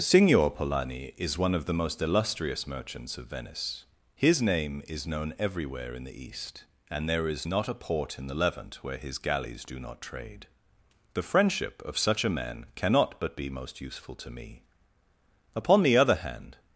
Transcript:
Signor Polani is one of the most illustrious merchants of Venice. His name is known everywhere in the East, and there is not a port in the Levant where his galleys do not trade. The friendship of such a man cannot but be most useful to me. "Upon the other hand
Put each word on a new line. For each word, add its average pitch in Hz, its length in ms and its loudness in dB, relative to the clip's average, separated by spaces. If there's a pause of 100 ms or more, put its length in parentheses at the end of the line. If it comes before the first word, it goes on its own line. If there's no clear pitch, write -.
Signor 156 480 8
Polani 67 640 -4
is 80 220 -4
one 90 160 2
of 80 140 -2
the 85 80 0
most 82 260 -2
illustrious 80 640 0
merchants 64 520 -10
of 62 120 -14
Venice. - 560 -10 (300)
His 156 260 4
name 78 460 2
is 78 200 -8
known 78 300 -4
everywhere 69 560 -4
in 62 120 -10
the 65 180 -12
East, - 400 -12 (260)
and 78 180 -4
there 82 220 0
is 76 180 -4
not 95 240 0
a 123 80 -4
port - 440 -4
in 67 80 -8
the 69 80 -6
Levant 80 480 -2
where 65 140 -6
his 67 200 -10
galleys 62 480 -4
do 65 140 -10
not 60 220 -12
trade. 65 440 -12 (680)
The 90 80 -2
friendship - 640 2
of - 120 -6
such - 260 2
a 113 60 2
man 60 460 -4
cannot 110 440 2
but - 160 -2
be 69 140 -4
most 65 320 -10
useful - 360 -12
to - 120 -12
me. 57 320 -14 (920)
"Upon 180 260 6
the 127 160 8
other 127 200 6
hand 60 400 -10 (180)